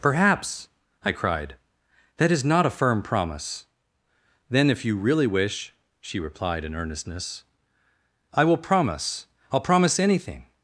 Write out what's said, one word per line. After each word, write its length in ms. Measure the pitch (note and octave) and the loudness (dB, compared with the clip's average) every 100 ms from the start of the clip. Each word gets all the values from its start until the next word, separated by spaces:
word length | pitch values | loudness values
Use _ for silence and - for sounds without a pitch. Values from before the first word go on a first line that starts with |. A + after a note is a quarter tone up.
"Perhaps!" 640 | C#3+ C#3+ G3+ F3+ - - - _ _ _ | 2 4 2 2 -4 -12 -16 _ _ _
I 80 | G2+ | -6
cried. 440 | F2+ G2 D#2+ D2 - _ _ _ _ _ - | -2 -2 -2 -6 -14 _ _ _ _ _ 0
"That 140 | E3 | 2
is 120 | E3+ | 2
not 220 | C3+ E3 D3+ | 2 2 2
a 40 | |
firm 320 | - C3 A2 | 2 2 2
promise." 640 | - A2 E2+ D#2 - - _ _ _ _ _ _ _ _ _ | 0 -2 -2 -6 -10 -14 _ _ _ _ _ _ _ _ _
"Then, 200 | B2+ C#3+ | 2 2
if 140 | B2 | 2
you 140 | A#2 G2+ | -2 0
really 300 | G#2+ D#3 C3 | 0 2 2
wish," 460 | F#2+ G2+ - - _ _ _ | 2 0 -4 -12 _ _ _
she 200 | - G2+ | -10 -8
replied 440 | D#2 - F2+ E2 | -8 -6 -4 -4
in 100 | D#2 | -6
earnestness, 720 | E2 E2 D#2 - D#2+ - - _ _ _ _ _ _ _ _ _ | -6 -6 -8 -10 -10 -10 -14 _ _ _ _ _ _ _ _ _
"I 100 | - | 2
will 140 | D#3+ E3 | 4 2
promise. 680 | - F#3+ B2+ D2+ - - - _ _ | 2 2 2 -2 -6 -10 -14 _ _
I'll 80 | C3+ | -2
promise 400 | C3+ F3+ F3 - | 4 4 4 2
anything. 500 | G3 F3+ - B1 - _ | 2 0 -2 -14 -18 _